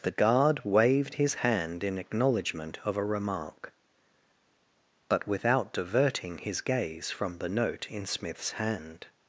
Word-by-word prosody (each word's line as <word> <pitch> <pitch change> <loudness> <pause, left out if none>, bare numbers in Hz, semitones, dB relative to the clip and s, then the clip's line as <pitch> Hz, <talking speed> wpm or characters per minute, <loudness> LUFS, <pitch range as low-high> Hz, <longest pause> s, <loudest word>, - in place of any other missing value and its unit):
The - - 0
guard 135 +6 +4
waved 120 +7 +4
his 145 0 +2
hand 95 -7 0
in 95 -1 -1
acknowledgment 110 -7 -1
of 105 -1 -1
a 100 - 0
remark; 100 -6 -4 1.4
but - - +1
without 110 +3 +1
diverting 95 - 0
his - - -4
gaze 85 -11 -2
from 90 -4 -4
the 90 - -4
note 115 +4 -1
in 105 -2 -7
Smith's - - -4
hand. 95 -8 -5
105 Hz, 135 wpm, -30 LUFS, 90-120 Hz, 1.4 s, guard